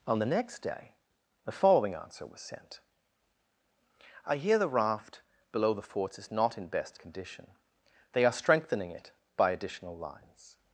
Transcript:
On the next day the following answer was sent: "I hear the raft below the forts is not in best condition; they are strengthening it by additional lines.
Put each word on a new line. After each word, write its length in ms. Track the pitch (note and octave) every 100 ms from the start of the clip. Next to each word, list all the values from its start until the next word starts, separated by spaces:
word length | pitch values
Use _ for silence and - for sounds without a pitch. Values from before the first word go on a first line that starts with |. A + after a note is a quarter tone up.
| -
On 120 | A2+
the 60 |
next 340 | A2 F#3 A#3+ -
day 340 | - - - _ _ _ _ _
the 60 | -
following 420 | - F#3+ E3+ G#2
answer 320 | E2 E2 -
was 160 | - -
sent: 380 | - - - - _ _ _ _ _ _ _ _ _ _ _ _ - -
"I 120 | - D3
hear 200 | F3+ A3
the 120 | F3+
raft 520 | B2+ G#2+ G#2+ - - _ _ _
below 220 | A2+ G#2+
the 80 | G#2
forts 360 | - G#2 F#2+ -
is 140 | -
not 260 | A2 A#2 A2+
in 100 | F2
best 320 | E2 D#2 -
condition; 500 | B2 F#2+ F2+ - F2+ _ _ _ _ _ _
they 120 | B2+
are 80 | A#2+
strengthening 580 | A#2+ - D#3+ D#3+ A2+ F2
it 220 | D#2+ - _ _ -
by 140 | F#2+
additional 460 | F2 F#2+ - F2 E2+
lines. 600 | D#2 - - _ - _ _